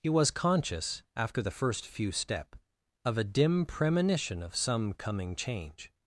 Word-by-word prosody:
He 160 - +1
was 155 -2 +6
conscious, 175 - +1
after - - -1
the - - -2
first 125 -6 -1
few 105 -3 -3
step, - - -3 0.5
of 115 -2 0
a 110 - +3
dim 155 - +4
premonition 155 - +1
of 85 +2 -11
some 110 -5 +1
coming 95 -5 -5
change. 85 -12 -6
120 Hz, 160 wpm, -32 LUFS, 95-155 Hz, 0.5 s, was